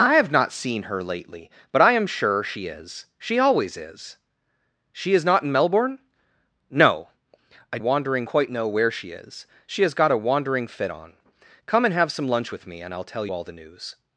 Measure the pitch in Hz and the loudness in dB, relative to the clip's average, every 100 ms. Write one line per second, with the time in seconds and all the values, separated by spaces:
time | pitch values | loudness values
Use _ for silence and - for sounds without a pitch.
0 | 247 311 185 143 127 - 127 113 98 98 | 2 2 4 2 2 -4 -4 -4 -4 -6
1 | 90 87 87 85 - _ _ 135 190 240 | -4 -6 -8 -16 -16 _ _ 6 6 6
2 | 202 - 107 101 101 107 90 78 82 - | -2 0 0 2 -2 -8 -8 -10 -14 -18
3 | - _ - 233 269 196 98 87 78 - | -20 _ -2 2 4 4 0 -6 -14 -14
4 | - - _ _ _ _ _ _ _ - | -20 -20 _ _ _ _ _ _ _ -8
5 | 180 190 165 185 143 135 170 196 262 269 | 2 2 4 2 2 2 4 2 0 -6
6 | _ _ _ _ _ _ _ 131 143 80 | _ _ _ _ _ _ _ 6 6 6
7 | 82 _ _ _ _ - _ 120 113 143 | -8 _ _ _ _ -20 _ -4 0 0
8 | 135 131 117 151 135 120 110 104 117 - | 0 -4 0 0 0 -2 -2 2 0 -2
9 | 92 87 90 - - _ _ - 185 139 | -12 -14 -16 -20 -20 _ _ 0 0 2
10 | 156 123 110 139 135 131 117 - 98 80 | 2 2 2 0 0 -4 -6 -6 -6 -6
11 | 80 _ _ _ _ _ - 226 240 175 | -16 _ _ _ _ _ 0 2 2 2
12 | 160 - 135 120 120 95 92 85 87 92 | 0 0 0 0 -2 -10 -12 -14 -10 -10
13 | - 117 104 90 85 85 80 87 - - | -8 -8 -6 -6 -10 -14 -20 -16 -16 -16
14 | _ | _